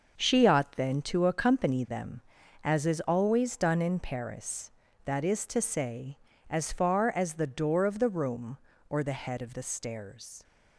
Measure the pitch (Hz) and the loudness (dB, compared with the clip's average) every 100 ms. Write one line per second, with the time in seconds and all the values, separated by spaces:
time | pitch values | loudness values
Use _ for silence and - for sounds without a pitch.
0 | _ - - 254 226 143 143 - 131 139 | _ -4 2 6 8 8 2 -2 0 0
1 | - 180 180 180 247 262 156 127 123 117 | 0 2 2 2 2 2 2 0 -2 -6
2 | 110 120 - - - - 143 156 156 156 | -8 -12 -18 -20 -20 -8 0 0 0 -2
3 | - 175 208 233 247 - 175 165 170 180 | 2 2 4 2 0 0 2 2 0 0
4 | - 127 117 110 - - - _ _ _ | -2 -6 -6 -10 -10 -10 -12 _ _ _
5 | - 139 165 214 - 240 220 160 127 117 | -4 -2 0 -2 -2 -2 -2 -2 -4 -6
6 | 131 143 - _ - 156 151 - 180 190 | -12 -14 -20 _ -4 -4 -2 0 2 2
7 | 226 - 180 160 151 127 151 170 196 208 | 2 0 -2 -2 -6 0 0 2 2 2
8 | 247 180 135 120 117 135 - _ _ 147 | 0 0 -2 -2 -8 -12 -16 _ _ -2
9 | 139 131 - 123 120 127 - - 123 113 | -2 -4 -6 -6 -8 -10 -8 -8 -8 -8
10 | 101 117 - - - _ _ | -12 -16 -18 -18 -20 _ _